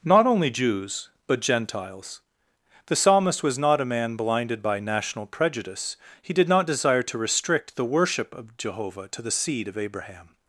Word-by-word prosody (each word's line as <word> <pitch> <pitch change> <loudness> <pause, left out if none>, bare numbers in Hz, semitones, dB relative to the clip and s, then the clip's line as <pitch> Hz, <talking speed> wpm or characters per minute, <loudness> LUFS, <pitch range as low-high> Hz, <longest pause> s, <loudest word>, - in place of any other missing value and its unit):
Not 195 +7 +8
only 210 - +4
Jews, 115 -6 -2 0.2
but - - +1
Gentiles. 95 -4 -3 0.7
The - - 0
psalmist 195 -4 +5
was 140 -3 0
not 150 0 +4
a 135 - -1
man 115 -2 -3
blinded 115 0 -2
by 105 -2 -1
national 105 0 -4
prejudice, 115 - -3 0.2
he - - -7
did 180 -1 +4
not 185 0 +5
desire 135 -4 +2
to 125 -1 -6
restrict 145 +8 0
the 130 - -2
worship 160 +9 0
of 115 -2 -17
Jehovah 100 -4 -8
to - - -8
the 115 - -7
seed 110 -5 -1
of 100 - -10
Abraham. 100 -4 -9
115 Hz, 170 wpm, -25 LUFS, 105-155 Hz, 0.7 s, Not